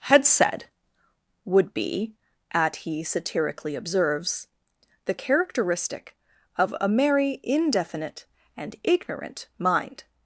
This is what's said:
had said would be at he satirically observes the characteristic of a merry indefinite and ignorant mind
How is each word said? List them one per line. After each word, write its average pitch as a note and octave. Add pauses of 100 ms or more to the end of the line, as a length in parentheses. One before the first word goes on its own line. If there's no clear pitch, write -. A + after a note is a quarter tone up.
had C4+
said - (800)
would F#3+
be F#3 (380)
at D#3+
he D#3+
satirically D#3
observes E3 (580)
the F#3+
characteristic A#3+ (420)
of F#3+
a G3+
merry C#4
indefinite A#3 (320)
and -
ignorant - (100)
mind - (220)